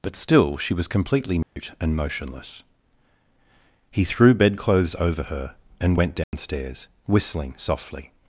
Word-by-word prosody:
But - - -8
still 70 0 +4
she 70 - -2
was 90 -1 -3
completely 100 0 -1
mute 80 - -7
and 80 -1 -1
motionless. 70 -3 -6 1.3
He 95 - +1
threw 120 +7 +7
bedclothes 100 -5 +3
over 85 -3 -1
her 70 -4 -9 0.2
and 90 0 +2
went 85 0 +1
downstairs, 65 -3 -7 0.2
whistling 80 -10 0
softly. - - -5
85 Hz, 130 wpm, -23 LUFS, 75-100 Hz, 1.3 s, threw